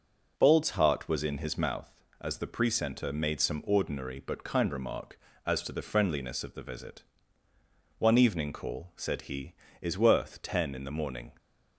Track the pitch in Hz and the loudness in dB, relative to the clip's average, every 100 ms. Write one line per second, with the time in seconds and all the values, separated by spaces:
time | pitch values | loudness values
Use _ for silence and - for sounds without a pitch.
0 | _ _ _ _ 139 160 - 95 78 71 | _ _ _ _ 6 6 4 4 4 4
1 | - 78 73 71 78 - 76 52 - _ | 0 -2 0 -2 -4 -2 -2 -2 -10 _
2 | _ _ 78 73 - - 117 - 71 67 | _ _ -8 -6 -8 -2 -2 0 -4 -4
3 | 73 76 78 78 - 76 - 101 90 69 | -6 -2 -2 -2 -2 -2 2 0 2 -4
4 | 65 65 - 73 - 127 107 69 64 57 | -6 -8 -8 -8 -2 0 0 -2 -6 -8
5 | - - _ _ - 85 - 73 - 104 | -12 -20 _ _ -4 -4 -4 -8 -2 0
6 | 101 73 64 60 69 - 64 60 60 - | 2 0 -4 -8 -10 -10 -10 -10 -12 -16
7 | _ _ _ _ _ _ _ _ _ _ | _ _ _ _ _ _ _ _ _ _
8 | 110 117 120 87 73 69 64 64 87 - | 4 6 6 4 -4 -4 -6 -6 -10 -10
9 | - 73 - 69 67 _ - - 85 82 | -4 -4 -4 -8 -8 _ -20 -6 -6 4
10 | 113 85 - - - 92 78 65 67 76 | 6 6 2 -12 -4 -2 -2 -4 -6 -4
11 | 73 62 60 - _ _ _ | -4 -6 -12 -18 _ _ _